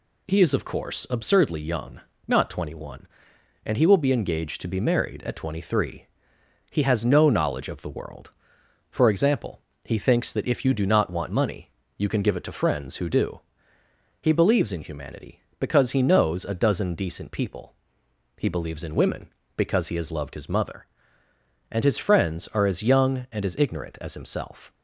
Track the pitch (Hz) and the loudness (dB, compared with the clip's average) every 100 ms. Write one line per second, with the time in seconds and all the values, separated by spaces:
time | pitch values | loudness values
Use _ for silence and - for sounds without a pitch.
0 | _ _ - 202 170 - - 78 - - | _ _ -2 4 4 2 -2 -6 -4 -8
1 | - 123 - 196 147 80 78 82 67 58 | -4 -4 2 4 4 0 -2 -4 -6 -16
2 | _ _ - 233 - - 78 78 73 65 | _ _ 0 0 0 -4 -6 -6 -12 -12
3 | - _ _ _ _ _ - 110 165 190 | -18 _ _ _ _ _ -6 2 4 4
4 | 139 127 87 80 80 - 90 95 120 170 | 4 2 0 -2 -4 -6 -4 -2 0 0
5 | - - - - 78 80 - 113 80 - | -2 -6 -8 -6 -6 -6 -2 -2 -2 -8
6 | _ _ _ _ _ _ _ - 135 117 | _ _ _ _ _ _ _ -2 2 2
7 | 117 143 156 98 76 64 78 78 76 71 | 4 4 6 4 0 -2 -8 -8 -8 -10
8 | - - - _ _ _ _ _ _ - | -12 -14 -20 _ _ _ _ _ _ 2
9 | 120 98 139 143 - - _ _ - 110 | 4 4 2 0 -4 -14 _ _ -2 0
10 | - 120 - 107 117 120 131 110 98 107 | 4 2 2 -2 -2 0 0 2 4 4
11 | 101 87 78 107 131 53 - _ _ - | 2 -4 -2 -2 -2 -4 -16 _ _ -4
12 | 101 107 101 90 - - 165 78 69 - | -2 2 0 0 -6 -2 0 0 -6 -6
13 | 87 127 82 - _ _ _ _ _ _ | 0 0 0 -6 _ _ _ _ _ _
14 | _ _ 160 151 175 240 113 87 - 73 | _ _ 0 4 4 4 0 -4 -8 -10
15 | 71 - - - _ _ - 151 131 135 | -10 -12 -16 -20 _ _ 2 2 4 2
16 | 127 185 82 90 - 95 110 95 92 80 | 4 4 4 0 -4 2 2 2 -2 -2
17 | 95 - 82 - 127 62 - _ _ _ | -4 -4 -6 -6 -6 -6 -16 _ _ _
18 | _ _ _ _ 101 85 82 76 80 80 | _ _ _ _ -2 -2 -4 -6 -4 0
19 | 190 - - _ _ - 101 95 87 85 | 0 0 -12 _ _ -4 0 0 0 -4
20 | 80 80 73 76 71 98 104 - - _ | -4 -4 -6 -8 -2 -2 -2 -8 -20 _
21 | _ _ _ _ _ _ _ 117 139 131 | _ _ _ _ _ _ _ 0 2 0
22 | - 202 85 80 - 107 101 90 107 135 | 2 4 4 -2 -4 0 2 2 2 4
23 | 131 131 123 107 98 - 147 78 57 - | 4 0 -4 -4 -4 0 0 -2 -8 -10
24 | 80 - - 85 - - - _ | -8 -6 -6 -6 -6 -14 -20 _